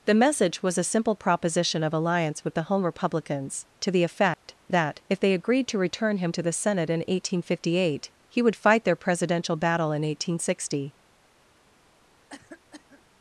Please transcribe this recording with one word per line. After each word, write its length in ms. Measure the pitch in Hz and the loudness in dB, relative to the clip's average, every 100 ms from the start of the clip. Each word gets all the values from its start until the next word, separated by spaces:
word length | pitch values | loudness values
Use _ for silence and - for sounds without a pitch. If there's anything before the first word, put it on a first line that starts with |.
The 100 | - | 4
message 480 | 214 262 302 180 - | 4 4 4 0 0
was 160 | 185 180 | -2 0
a 40 | |
simple 300 | 170 220 226 | 0 0 0
proposition 720 | 208 202 170 170 175 170 165 | -2 0 0 0 0 0 0
of 100 | 156 | 0
alliance 500 | 160 170 175 156 156 | 0 0 0 0 -4
with 120 | 160 | -4
the 80 | 170 | -4
home 200 | 156 202 | 0 0
Republicans, 840 | 180 - 175 165 - 143 135 - - _ | 0 -2 -2 -2 -4 -6 -4 -10 -12 _
to 100 | - | 0
the 100 | 180 | 2
effect, 540 | 170 - 196 156 - _ - | 0 2 0 0 -10 _ -2
that, 340 | 180 151 - _ | 0 0 -4 _
if 100 | 190 | 0
they 160 | 196 | 2
agreed 320 | 185 202 262 247 | 0 2 0 0
to 100 | 202 | -2
return 400 | 180 - 220 202 | -2 -2 -2 0
him 140 | 175 | -2
to 100 | 170 | -2
the 100 | 165 | -4
Senate 380 | 165 214 196 156 | -2 -2 0 0
in 160 | 165 - | -2 -2
eighteen 360 | 185 - 180 | -4 -2 -4
fifty 300 | - 175 170 | -2 -2 0
eight, 360 | 175 180 143 - _ _ | 0 0 -2 -8 _ _
he 140 | - | 2
would 140 | 240 | 2
fight 280 | 190 208 226 | 4 4 4
their 120 | 196 | 2
Presidential 600 | 170 - 175 165 170 - | 0 0 0 0 0 0
battle 360 | 160 170 170 156 | -2 0 0 0
in 120 | 151 | 0
eighteen 360 | 151 151 - 170 | -2 -4 -4 -2
sixty. 560 | - 180 - 147 139 _ _ _ _ _ _ _ _ _ _ _ _ _ _ 277 _ 320 _ 294 _ 285 _ _ | -2 -4 -4 -4 -6 _ _ _ _ _ _ _ _ _ _ _ _ _ _ -20 _ -20 _ -20 _ -20 _ _